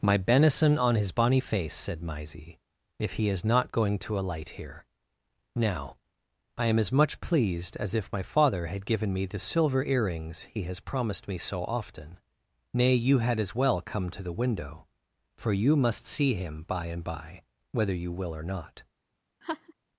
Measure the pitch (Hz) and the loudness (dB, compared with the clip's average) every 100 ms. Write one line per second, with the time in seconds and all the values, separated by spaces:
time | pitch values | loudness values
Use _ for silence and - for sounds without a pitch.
0 | 101 101 95 131 151 - 156 147 123 117 | 4 2 4 6 6 6 6 6 4 2
1 | 101 - 120 131 - 104 78 - - 82 | 2 2 4 4 2 -2 0 -2 -2 -2
2 | 82 76 76 80 76 - _ _ _ _ | -4 -6 -8 -10 -14 -18 _ _ _ _
3 | - - 104 95 101 120 - - 104 101 | -4 0 0 2 4 2 2 0 2 0
4 | - 101 95 80 76 - - - _ _ | -2 -2 -2 -4 -8 -10 -12 -14 _ _
5 | _ _ _ _ _ 117 110 85 71 - | _ _ _ _ _ -2 0 0 -8 -14
6 | _ _ _ _ _ - 117 113 107 131 | _ _ _ _ _ -2 2 4 4 4
7 | 151 - - 165 107 85 92 - 107 110 | 2 0 0 2 2 0 -6 -6 -2 -2
8 | - 101 92 156 147 95 82 98 95 110 | -2 -6 -2 2 4 2 -4 -6 -2 0
9 | 104 92 95 101 - 165 156 131 139 131 | 0 0 -2 -2 0 2 2 0 0 0
10 | 104 85 80 82 - 110 87 90 - 131 | 0 -2 -6 -8 -8 -6 -4 -6 -4 -2
11 | 117 101 - 92 - 92 - 120 - - | -2 -2 -4 -4 -2 -2 -2 -4 -6 -12
12 | 78 87 _ _ _ _ _ 123 127 127 | -14 -16 _ _ _ _ _ 0 4 4
13 | 120 135 117 110 101 117 135 92 - 104 | 4 2 2 0 0 0 2 0 -2 -4
14 | 90 - 90 87 127 98 71 76 - _ | -4 -6 -8 -2 -2 -2 -6 -12 -20 _
15 | _ _ _ _ 117 101 117 156 123 - | _ _ _ _ -2 2 4 4 2 0
16 | - - 139 101 87 78 80 92 85 85 | -2 0 0 0 -4 -8 -6 -4 -4 -6
17 | 85 80 78 87 _ _ _ 120 104 90 | -6 -8 -10 -18 _ _ _ -2 0 0
18 | 87 87 90 78 82 95 80 - - _ | -4 -4 -6 -4 -6 -6 -8 -18 -20 _
19 | _ _ _ _ - 311 - _ _ | _ _ _ _ -10 -10 -12 _ _